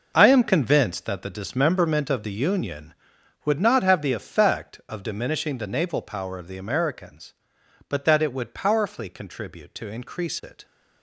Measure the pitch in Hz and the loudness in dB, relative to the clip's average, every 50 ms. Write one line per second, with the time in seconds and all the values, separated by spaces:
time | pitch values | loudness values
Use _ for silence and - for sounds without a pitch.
0 | _ _ _ 156 185 240 277 262 233 - 196 165 123 104 147 147 123 92 82 - | _ _ _ 6 8 8 8 6 4 4 2 0 4 4 4 4 4 2 -2 -6
1 | _ - 101 92 - 104 90 107 98 - - 127 135 156 185 180 175 160 156 151 | _ -4 -6 -4 -4 -8 -8 -6 -8 -4 0 2 2 4 4 2 2 2 0 -2
2 | 143 131 139 113 107 107 98 104 127 170 202 190 131 92 78 76 76 76 _ _ | 0 -2 -2 -2 -2 -6 -4 -2 -2 -2 0 -2 -4 -4 -8 -10 -12 -16 _ _
3 | _ _ _ _ _ _ _ _ _ 151 143 139 190 226 254 262 190 185 190 160 | _ _ _ _ _ _ _ _ _ -2 0 2 2 2 2 4 4 4 2 2
4 | 147 143 123 107 - - - - 214 180 104 78 85 _ - - _ - 117 104 | 2 -2 -2 -2 -4 -2 2 4 4 4 2 0 -4 _ -20 -20 _ -10 -10 -6
5 | 95 113 101 104 117 131 156 - - 156 139 117 110 95 107 135 170 170 - 123 | -6 -6 -4 -4 -2 -4 -4 -4 -4 -6 -4 -4 -6 -4 -2 -2 -2 -2 -4 -6
6 | - - - 101 95 92 92 90 85 87 95 92 95 104 127 160 175 151 - - | -6 -6 -8 -6 -6 -6 -8 -10 -10 -10 -10 -10 -6 -4 -2 -2 -2 -4 -6 -10
7 | 92 85 76 80 - - _ _ _ _ _ _ _ _ _ _ - _ - 139 | -18 -20 -20 -20 -20 -20 _ _ _ _ _ _ _ _ _ _ -8 _ -6 0
8 | - 160 156 143 156 143 127 131 117 - _ - - 196 220 220 214 - - - | 4 4 4 4 4 0 0 -4 -6 -6 _ -2 0 2 2 2 0 -2 -6 -10
9 | 110 90 _ - 107 95 - - 110 92 - 85 76 - _ - 117 101 107 117 | -10 -10 _ -12 -12 -12 -8 -10 -10 -10 -10 -14 -16 -14 _ -10 -10 -8 -8 -10
10 | 123 - - - 175 165 - - - - - - - _ _ _ _ _ _ _ | -10 -10 -6 -6 -4 -4 -6 -8 -10 -12 -18 -20 -20 _ _ _ _ _ _ _